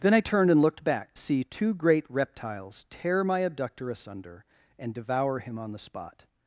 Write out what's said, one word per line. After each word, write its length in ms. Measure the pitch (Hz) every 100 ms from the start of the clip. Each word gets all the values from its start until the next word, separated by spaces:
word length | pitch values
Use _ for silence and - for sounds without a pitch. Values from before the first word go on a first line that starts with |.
Then 140 | 190
I 60 | 220
turned 280 | - 208 180
and 140 | 156
looked 200 | 156 -
back 320 | - 120 98
see 300 | - - 139
two 280 | 127 - 214
great 300 | 185 160 156 -
reptiles 760 | 131 135 - 113 104 95 - -
tear 340 | - 175 185
my 160 | 190 185
abductor 500 | 185 143 127 - 127
asunder 540 | 113 - 101 90 87 _ _ _ _
and 160 | 117
devour 460 | 113 113 127 139 131
him 180 | 123 113
on 140 | 110
the 80 | 104
spot. 460 | - 98 85 _ _ _